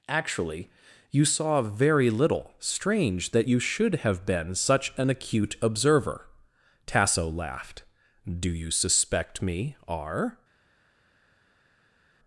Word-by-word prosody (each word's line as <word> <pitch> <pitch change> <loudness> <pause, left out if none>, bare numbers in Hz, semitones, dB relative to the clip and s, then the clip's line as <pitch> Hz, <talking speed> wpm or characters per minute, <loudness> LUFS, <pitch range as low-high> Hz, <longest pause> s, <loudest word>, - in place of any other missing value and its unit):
"Actually, 80 +2 -3 0.4
you 145 +2 +3
saw 150 -1 +3
very 130 +4 +3
little. 135 +9 0
Strange 135 - -1
that 115 0 +2
you 125 -1 +3
should 220 - 0
have 100 - -2
been 90 -1 -3
such 135 +8 +2
an 130 0 0
acute 115 -5 -2
observer." 115 +7 +2 0.6
Tasso 100 -4 +3
laughed. 80 -6 -9 0.4
"Do 90 +1 -4
you 80 -1 -7
suspect 80 - +2
me, 95 - -4
r?" 80 -2 -5
110 Hz, 110 wpm, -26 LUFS, 85-140 Hz, 0.6 s, you